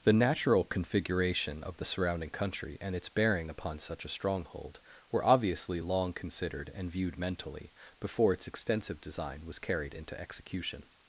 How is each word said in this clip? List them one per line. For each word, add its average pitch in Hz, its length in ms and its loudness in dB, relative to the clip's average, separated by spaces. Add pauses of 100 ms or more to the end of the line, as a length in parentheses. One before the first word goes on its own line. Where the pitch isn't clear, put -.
The 110 100 8
natural 120 500 6
configuration 90 1000 0
of - 140 -8
the - 80 -4
surrounding 85 460 2
country - 500 -4
and 95 140 -4
its 87 120 -4
bearing 95 440 2
upon 80 260 -6
such - 260 -6
a - 60 -8
stronghold - 720 -4 (320)
were 107 120 2
obviously 92 560 4
long 90 360 0
considered 80 600 -4
and 90 160 -6
viewed 90 280 -2
mentally 82 560 -6 (260)
before 104 320 4
its - 160 -2
extensive - 540 -2
design 76 440 -8
was 82 140 -6
carried 76 340 -4
into - 240 -10
execution. - 680 -8 (240)